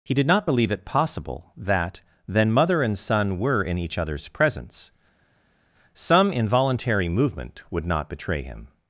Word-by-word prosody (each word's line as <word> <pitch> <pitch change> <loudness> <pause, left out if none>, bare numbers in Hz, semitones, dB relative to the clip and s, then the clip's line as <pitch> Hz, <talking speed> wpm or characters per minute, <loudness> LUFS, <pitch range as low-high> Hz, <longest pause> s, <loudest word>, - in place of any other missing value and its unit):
He - - -2
did 140 +1 +2
not 205 +3 +4
believe 120 -8 +2
it 105 - -5
possible 60 - -2
that, 95 -1 -2 0.3
then 110 +3 +3
mother 160 +5 +4
and 105 -5 0
son 105 -2 0
were 125 -1 +1
in 90 -2 -3
each 85 0 -5
other's 80 -4 -5
presence, - - -1 1.0
some 190 +4 +5
involuntary 120 - +1
movement 90 - -2
would 80 - -4
not 80 -4 -2
betray - - -5
him. - - -15
110 Hz, 155 wpm, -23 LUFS, 90-135 Hz, 1.0 s, some